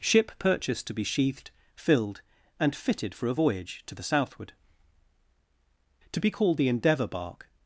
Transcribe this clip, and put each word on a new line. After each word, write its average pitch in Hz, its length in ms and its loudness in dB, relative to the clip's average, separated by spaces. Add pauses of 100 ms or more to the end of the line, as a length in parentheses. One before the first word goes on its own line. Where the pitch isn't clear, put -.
Ship - 380 2
purchased - 480 0
to 107 80 -6
be 107 80 -2
sheathed, - 480 -2 (240)
filled, 110 480 2 (360)
and 147 160 2
fitted - 380 -2
for - 140 -4
a 123 80 0
voyage 117 540 0
to - 100 -12
the - 60 -10
southward. - 500 -2 (1600)
To 165 80 -2
be 208 100 2
called 180 280 2
The 135 120 2
Endeavour 123 380 2
Bark." 87 420 -10 (160)